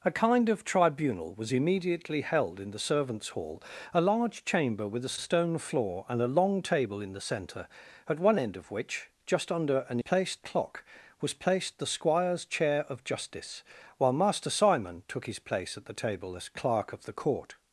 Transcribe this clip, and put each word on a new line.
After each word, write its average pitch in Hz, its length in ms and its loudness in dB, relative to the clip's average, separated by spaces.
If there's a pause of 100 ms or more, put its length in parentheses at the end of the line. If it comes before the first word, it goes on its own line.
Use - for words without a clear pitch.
A 180 80 2
kind 233 380 4
of 214 140 0
tribunal 135 720 2
was 113 160 -4
immediately 170 680 0
held 104 380 0
in 101 120 -8
the 104 80 -10
servants' 135 500 -2
hall, 82 320 -8 (320)
a 175 80 4
large 214 420 0
chamber 113 440 0
with 120 180 -4
a 127 100 -6
a - 100 -8
stone 170 360 2
floor 98 500 -2
and 123 100 0
a 120 80 4
long 185 360 4
table 117 360 0
in 98 140 -8
the 95 80 -10
centre, 95 460 -6 (400)
at 151 120 -2
one 202 200 4
end 107 180 -2
of 87 140 -12
which, - 400 -6 (160)
just - 240 0
under 143 360 0
an 120 120 -2
placed 180 460 0
clock, - 460 -6 (360)
was 143 120 -2
placed - 460 -2
the - 140 -4
squire's 175 520 2
chair 147 400 2
of 127 180 -10
justice, - 600 -8 (320)
while 127 160 6
Master 170 380 2
Simon 107 580 2
took - 180 -6
his 113 140 -8
place 95 360 -4
at - 100 -14
the - 120 -12
table 95 380 -4
as 87 120 -12
clerk 113 440 0
of - 100 -14
the 107 100 -10
court. - 440 -4 (160)